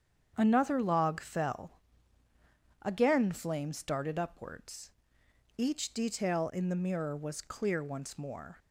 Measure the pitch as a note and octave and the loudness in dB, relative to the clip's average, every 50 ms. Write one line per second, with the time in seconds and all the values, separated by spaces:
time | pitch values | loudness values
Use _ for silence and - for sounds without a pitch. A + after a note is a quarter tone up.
0 | _ _ _ _ _ _ - - A3 A3 A3+ B3+ C#4 - C#4+ C4 A3+ F3+ E3+ E3 | _ _ _ _ _ _ 0 4 6 6 8 6 4 4 0 0 2 4 4 4
1 | D#3+ D#3+ D#3 D#3+ - - - E3+ D#3 C#3 - - - F3 - _ _ _ _ _ | 4 2 0 -2 -10 -6 -4 -2 -2 -2 -2 -6 -10 -16 -18 _ _ _ _ _
2 | _ _ _ _ _ _ _ _ _ _ _ _ _ _ _ _ - G#3 F#3+ G3+ | _ _ _ _ _ _ _ _ _ _ _ _ _ _ _ _ -6 -4 2 4
3 | A#3 C4+ D#4 C#4 A3+ F#3+ E3+ - - E3 D#3+ D3 C#3+ D3+ D#3 - - - D3 C3+ | 6 6 6 6 4 2 0 -2 -4 -2 -2 -2 -2 -4 -6 -6 -2 -2 -2 0
4 | C#3 D#3 D#3 F3 E3+ E3 - - - - - - _ - - - - - _ _ | 0 -2 0 -2 -2 -4 -6 -14 -12 -12 -12 -14 _ -16 -16 -16 -16 -18 _ _
5 | _ _ _ _ _ _ _ _ _ _ _ - A#3 C#4 D4 - - - - A#3 | _ _ _ _ _ _ _ _ _ _ _ -2 -2 -2 0 -2 -6 -6 -2 -2
6 | A3+ A3+ - - G#3+ F#3 F3 E3 D#3+ - - F3+ F3+ F3+ F3+ F3+ F3+ F#3 F#3 E3+ | -2 -2 0 0 0 0 2 2 0 0 -2 -2 0 0 0 0 0 0 0 0
7 | D#3+ D3 D3 D3 D3+ D3+ D3+ - - _ - - A3 G#3 F3+ D#3+ D3 C#3+ C#3 C3+ | -2 -2 -4 -4 -6 -6 -8 -8 -10 _ -8 -2 0 0 0 0 -2 -4 -6 -8
8 | C3+ - - - D3 C#3 A2+ F2 C#2+ - E3+ - _ _ | -8 -10 -10 -10 -8 -8 -8 -10 -12 -14 -16 -20 _ _